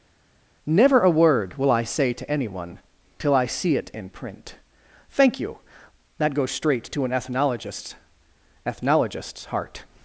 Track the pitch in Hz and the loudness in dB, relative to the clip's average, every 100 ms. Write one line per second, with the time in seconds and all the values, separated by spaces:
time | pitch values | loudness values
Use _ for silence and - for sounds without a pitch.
0 | _ _ _ _ _ _ - 160 269 269 | _ _ _ _ _ _ 0 4 6 6
1 | 190 160 165 131 92 139 135 117 113 - | 4 6 4 4 0 0 2 2 0 0
2 | 131 120 - 147 113 92 87 - _ _ | 0 -2 -4 -4 -2 -6 -8 -12 _ _
3 | _ _ 143 139 127 - 180 131 - 113 | _ _ 2 2 2 -2 0 0 -2 -12
4 | 95 - 113 98 - - _ _ _ - | -12 -12 -14 -14 -20 -20 _ _ _ -20
5 | _ - 269 - 101 - _ - - _ | _ 4 4 2 -8 -8 _ -20 -20 _
6 | _ _ 151 139 131 - 156 127 - 147 | _ _ -2 0 -2 -2 0 0 -2 -4
7 | 127 127 - 127 143 120 104 - - - | -2 -2 -2 -2 0 -2 -8 -12 -14 -18
8 | _ _ _ _ _ _ 120 - 131 156 | _ _ _ _ _ _ -10 -4 2 2
9 | 113 92 - - - 107 - - - _ | 2 -4 -12 -16 -6 -6 -6 -14 -20 _